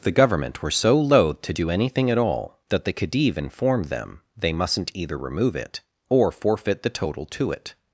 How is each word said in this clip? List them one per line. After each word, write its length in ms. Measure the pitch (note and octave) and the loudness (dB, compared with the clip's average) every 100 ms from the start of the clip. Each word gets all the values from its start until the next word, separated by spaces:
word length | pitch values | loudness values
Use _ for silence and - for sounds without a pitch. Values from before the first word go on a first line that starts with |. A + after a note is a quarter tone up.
The 100 | G2+ | 2
Government 520 | F2+ C3 E2+ B1+ - | 4 4 4 -4 -6
were 80 | - | -4
so 280 | - A2 D3 | 0 2 2
loath 420 | C#3+ C#3 D#2+ D2+ | 6 4 4 -2
to 100 | - | -6
do 180 | F2 E2 | -2 0
anything 400 | F2+ B2+ - B2+ | 0 0 0 0
at 100 | A#2 | 2
all 400 | A2+ B1 - _ _ | 0 -2 -6 _ _
that 160 | F#2 | -2
the 80 | - | -2
Khedive 440 | - E2+ B2+ C#3 D#2 | -4 -2 0 0 0
informed 480 | C#2 - B2 B2 | -6 -2 0 0
them 360 | D2 B1 G1+ G1+ _ - | -2 -6 -8 -16 _ -4
they 160 | E2 | -2
mustn't 380 | D#2+ F#2 - E2+ | 0 0 -2 -4
either 240 | F#2+ D#2+ C#2+ | -6 -6 -6
remove 380 | C2 D2 B2 | -6 -2 -2
it, 260 | D2+ - - _ _ _ | -2 -10 -14 _ _ _
or 220 | C3 G2 | 2 2
forfeit 520 | - G#2+ G#2+ - G2 | 2 0 0 -2 -2
the 80 | A#2+ | -4
total 340 | - D#2 D2 | -4 -6 -6
to 260 | D2+ - B2+ | -12 -6 -4
it. 260 | - - _ _ | -4 -10 _ _